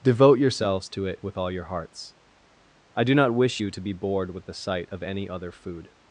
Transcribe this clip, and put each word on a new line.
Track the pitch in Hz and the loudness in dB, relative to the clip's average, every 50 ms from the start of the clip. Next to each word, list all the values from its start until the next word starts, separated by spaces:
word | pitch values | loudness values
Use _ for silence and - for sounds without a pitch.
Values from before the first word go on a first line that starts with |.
| - | 4
Devote | 131 120 110 135 139 139 120 | 4 6 8 8 8 8 6
yourselves | 139 131 - - 110 101 95 95 - - | 4 0 0 0 -2 -2 -2 -2 -6 -8
to | - 104 98 | -8 -6 -4
it | 95 87 - | -4 -6 -6
with | - 98 - | -8 -8 -6
all | 98 92 90 | -4 -6 -4
your | 92 90 85 | -6 -8 -8
hearts. | 78 92 85 80 - _ - - - _ _ _ _ _ _ _ _ _ _ _ _ _ _ _ _ _ | -6 -8 -8 -8 -10 _ -18 -20 -20 _ _ _ _ _ _ _ _ _ _ _ _ _ _ _ _ _
I | - 120 | -2 2
do | 123 135 | 2 4
not | 147 143 123 117 | 4 4 4 4
wish | 120 127 123 - - | 2 2 2 2 -2
you | 107 98 | -6 -6
to | - 95 | -6 -6
be | 92 101 98 | -8 -8 -6
bored | 87 101 98 98 98 92 90 | -4 -4 -2 -2 -2 -4 -4
with | 87 92 - | -8 -12 -14
the | - 85 | -14 -16
sight | - - 101 95 90 85 _ | -10 -6 -4 -4 -4 -6 _
of | 98 87 | -10 -10
any | 87 90 98 98 101 | -8 -8 -6 -8 -8
other | - 90 90 90 87 | -8 -10 -10 -10 -12
food. | - - - 95 85 82 76 - _ _ _ _ | -14 -12 -12 -12 -12 -12 -14 -18 _ _ _ _